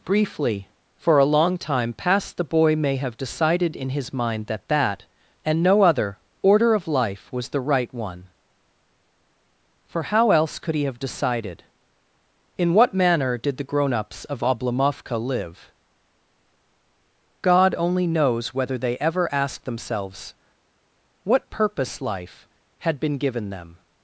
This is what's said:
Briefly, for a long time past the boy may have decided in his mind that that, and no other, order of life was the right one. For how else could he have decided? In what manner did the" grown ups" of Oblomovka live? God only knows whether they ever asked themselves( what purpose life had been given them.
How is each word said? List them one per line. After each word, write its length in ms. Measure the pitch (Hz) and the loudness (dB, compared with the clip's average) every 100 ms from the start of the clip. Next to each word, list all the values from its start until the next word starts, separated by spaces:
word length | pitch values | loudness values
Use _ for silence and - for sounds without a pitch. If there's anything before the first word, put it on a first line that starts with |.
Briefly, 640 | - 208 208 - 139 101 101 _ _ | 0 0 0 0 -2 -2 -8 _ _
for 240 | _ - 151 | _ 4 4
a 60 | |
long 320 | 139 151 175 180 | 6 4 2 0
time 360 | - 135 117 | -2 -2 -2
past 440 | 117 180 196 - - | -4 0 0 0 -8
the 60 | |
boy 320 | 156 160 160 | 0 2 2
may 200 | 156 147 | 2 0
have 220 | 135 131 113 | -2 -4 -6
decided 580 | 127 - 160 170 175 | -10 -2 0 2 -2
in 140 | 156 131 | -4 -6
his 220 | 139 127 | -4 -4
mind 360 | 131 117 110 107 | -4 -2 -2 -4
that 200 | 110 - | -8 -2
that, 380 | 151 120 98 - _ _ _ | 0 0 -2 -12 _ _ _
and 160 | 156 160 | -2 2
no 220 | 175 208 | 4 6
other, 340 | 185 131 104 101 _ _ | 6 4 -2 -6 _ _
order 320 | 190 202 233 | 4 4 4
of 140 | 220 165 | 0 0
life 440 | 143 113 98 - | 0 0 -4 -8
was 180 | 127 120 | -8 -4
the 120 | 143 | -4
right 320 | 127 135 123 | 0 0 0
one. 360 | 123 104 90 92 _ _ _ _ _ _ _ _ _ _ _ _ _ _ _ | -6 -8 -8 -16 _ _ _ _ _ _ _ _ _ _ _ _ _ _ _
For 180 | _ 170 | _ -8
how 280 | 147 214 233 | 0 2 4
else 260 | 165 156 - | 4 2 -4
could 160 | - | -4
he 100 | 156 | -2
have 140 | 139 120 | -2 -4
decided? 680 | 131 - 135 120 104 87 _ _ _ _ _ _ _ _ _ - | -8 -2 -2 -2 -4 -12 _ _ _ _ _ _ _ _ _ -2
In 160 | 170 | 2
what 200 | 180 247 | 6 4
manner 440 | 190 180 165 131 120 | 4 2 2 0 -2
did 200 | 143 127 | -4 -4
the" 60 | |
grown 300 | - 143 143 | -4 0 0
ups" 320 | 117 107 - | -2 -4 -12
of 160 | - 127 | -10 -2
Oblomovka 760 | 123 120 127 123 139 - - 117 | 0 0 -2 0 0 -2 -6 -4
live? 540 | 120 123 87 85 - _ _ _ _ _ _ _ _ _ _ _ _ _ _ _ _ _ | -2 -4 -6 -12 -20 _ _ _ _ _ _ _ _ _ _ _ _ _ _ _ _ _
God 340 | 185 180 190 | 2 4 4
only 320 | 170 175 180 180 | 2 -2 0 0
knows 460 | 165 139 117 117 | 2 2 0 -2
whether 240 | 131 131 131 | -4 -2 -2
they 200 | 123 123 | -2 -2
ever 320 | 156 170 175 | -2 -2 -2
asked 320 | 143 139 - | -2 -4 -6
themselves( 680 | - 117 - 107 98 95 - _ _ _ _ _ _ _ _ _ | -8 -8 -6 -6 -6 -10 -18 _ _ _ _ _ _ _ _ _
what 260 | 185 254 _ | 0 0 _
purpose 500 | - 214 - 131 - | -2 -2 0 -4 -4
life 480 | 127 95 90 - _ _ _ _ | -4 -4 -8 -18 _ _ _ _
had 200 | 165 147 | -4 -2
been 180 | 151 143 | -2 0
given 320 | 135 117 104 | -2 -2 -6
them. 280 | 95 85 85 _ _ | -8 -12 -20 _ _